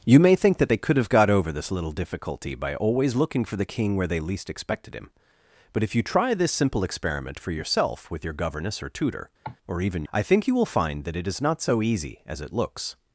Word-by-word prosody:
You 130 +4 +10
may 185 +3 +9
think 195 -1 +4
that 145 - +4
they 115 -3 +2
could 155 - +2
have 125 -5 +2
got 105 -1 +7
over 95 -5 +3
this 75 -1 -6
little 85 -4 -4
difficulty 70 -2 -7
by 70 +3 -4
always 120 - +1
looking 130 -4 +1
for 110 - -7
the 100 -2 -2
King 105 -2 -1
where 95 -2 0
they 85 -1 -1
least 95 +5 -6
expected - - -7
him, - - -14 0.6
but 110 - 0
if 110 - -2
you 115 - +3
try 250 - +2
this 175 -7 +1
simple 130 -8 +1
experiment 70 -5 -4
for 90 - -7
yourself 80 -1 -1
with - - -8
your 80 - -5
governess 80 +5 -5
or - - -8
tutor, - - -4 0.4
or 90 +1 -4
even 90 -6 -2
I 105 - +1
think 195 - +3
you 260 - +3
will 235 -2 +4
find 75 - -2
that 85 - -6
it 90 +2 -4
is 100 - -5
not 160 +3 0
so 115 - +2
easy 110 - -2
as - - -9
it - - -10
looks. - - -4
100 Hz, 240 wpm, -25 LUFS, 80-130 Hz, 0.6 s, You